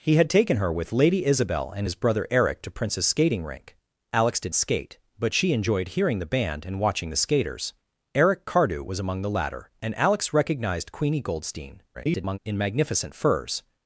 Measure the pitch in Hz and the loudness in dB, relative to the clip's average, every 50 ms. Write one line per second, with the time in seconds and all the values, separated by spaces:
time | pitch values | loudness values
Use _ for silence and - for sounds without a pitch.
0 | _ 156 156 156 165 - - 196 233 - 151 104 101 87 80 85 80 - 110 120 | _ 4 6 6 6 6 6 4 4 4 2 2 2 0 0 0 -2 0 4 4
1 | 143 165 185 190 - 139 143 127 120 87 87 73 67 67 90 101 101 95 87 _ | 4 6 4 2 2 2 2 2 2 0 0 -2 -2 -4 -4 -4 -4 -4 -2 _
2 | - 117 107 107 90 - - 127 113 73 69 _ - 98 - - 120 104 - 92 | 0 2 2 2 -2 2 2 2 4 2 0 _ -10 -14 -6 -4 -4 -4 -2 -2
3 | 87 - - - 156 165 127 92 80 76 65 67 _ - _ _ _ _ _ _ | -2 -2 2 2 2 2 2 -2 -4 -8 -10 -12 _ -20 _ _ _ _ _ _
4 | _ _ - 113 113 117 117 - - 90 80 - - - 127 82 69 _ - _ | _ _ 0 2 2 2 0 -2 -6 -4 -2 -4 -2 0 -2 -2 -2 _ -18 _
5 | _ _ _ - 113 117 - - - 190 147 113 101 117 107 95 92 87 - 185 | _ _ _ -4 -4 -2 0 0 2 2 2 2 2 2 0 0 0 -2 -2 0
6 | 202 170 117 95 87 78 - 131 113 82 76 76 - 92 95 98 104 107 - - | 0 0 0 -2 -2 -2 -2 0 0 -2 -4 -6 -6 -6 -4 0 0 0 0 -2
7 | 87 80 78 - - - 147 143 104 71 62 58 - - _ _ _ _ _ _ | -6 -4 -4 -4 0 2 2 2 2 -2 -6 -8 -10 -10 _ _ _ _ _ _
8 | _ _ _ 135 156 185 190 - _ - - 180 165 107 80 71 69 - 95 92 | _ _ _ 2 4 4 2 -2 _ 0 2 4 4 4 0 -4 -6 -6 -4 -4
9 | 95 92 95 95 98 104 104 95 78 71 - 62 - _ _ _ - 113 107 - | -2 -2 -2 -2 -2 -2 -2 -2 -2 -2 -6 -10 -14 _ _ _ -8 -8 -2 0
10 | 131 185 208 202 - - - 151 147 - 160 127 117 98 90 85 - - - - | 0 0 2 0 -2 0 0 0 2 2 -2 -2 -2 -2 -2 -4 -6 -10 -6 -2
11 | 151 147 156 143 - - 85 78 78 - - 82 71 67 - - _ _ _ - | -2 0 0 -2 -2 -4 -4 -4 -6 -8 -10 -10 -12 -12 -16 -20 _ _ _ -6
12 | - 156 170 95 85 95 98 98 _ 107 104 98 101 101 104 135 156 - 101 - | -4 -2 -2 -2 -2 -4 -4 -4 _ -4 -2 0 -2 0 0 0 -2 0 -2 -4
13 | - 76 - - - 151 101 69 - - - - _ _ _ _ _ | -4 -6 -8 0 2 2 2 2 -2 -6 -10 -10 _ _ _ _ _